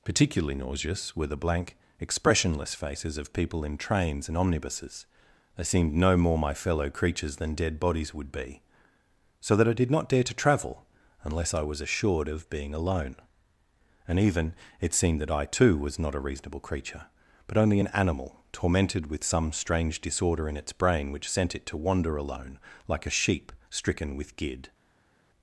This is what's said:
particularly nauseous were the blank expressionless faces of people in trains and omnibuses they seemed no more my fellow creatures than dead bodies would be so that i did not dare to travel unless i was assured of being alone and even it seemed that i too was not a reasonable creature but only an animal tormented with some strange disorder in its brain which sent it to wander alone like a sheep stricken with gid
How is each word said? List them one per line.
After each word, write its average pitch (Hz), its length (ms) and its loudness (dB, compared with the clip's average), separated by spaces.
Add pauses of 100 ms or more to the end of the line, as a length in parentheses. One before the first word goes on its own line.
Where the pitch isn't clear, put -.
particularly 87 520 2
nauseous 69 600 -6
were 78 120 0
the 71 100 -4
blank 85 400 -2 (220)
expressionless - 720 2
faces 73 460 -6
of 73 140 -10
people 82 300 -2
in 73 140 -6
trains 82 500 -2
and 80 80 -6
omnibuses 85 720 -2 (520)
they 85 60 -6
seemed 82 300 2
no 90 240 6
more 85 220 4
my 73 160 -2
fellow 76 340 -2
creatures 78 460 -2
than 78 180 -4
dead 80 260 -2
bodies 82 320 0
would 71 200 -12
be 67 320 -10 (760)
so - 140 4
that 110 120 6
i 117 60 2
did 123 180 2
not 156 180 0
dare 127 140 4
to 117 100 -2
travel - 540 0 (360)
unless 80 300 -2
i 80 80 0
was 76 200 -6
assured 80 460 0
of 78 220 -8
being 73 240 -6
alone 80 420 -2 (920)
and 85 120 2
even 85 360 2 (240)
it 85 160 -2
seemed 80 260 2
that 76 80 -4
i 73 160 0
too 107 320 6
was 71 220 -4
not 73 160 -2
a 73 40 -2
reasonable 69 420 -8
creature - 420 -10 (420)
but - 140 0
only 107 200 6
an 101 120 2
animal 85 640 0
tormented 87 580 2
with 76 140 -4
some 80 260 2
strange 82 500 0
disorder 82 460 0
in 76 80 -4
its 73 160 -8
brain 80 400 2
which 71 180 -8
sent 90 280 0
it - 100 -12
to - 100 -8
wander 82 380 2
alone 67 460 -8 (260)
like 78 180 -2
a - 60 -4
sheep - 400 0 (180)
stricken 76 460 -4
with 73 220 -10
gid 65 320 -8 (760)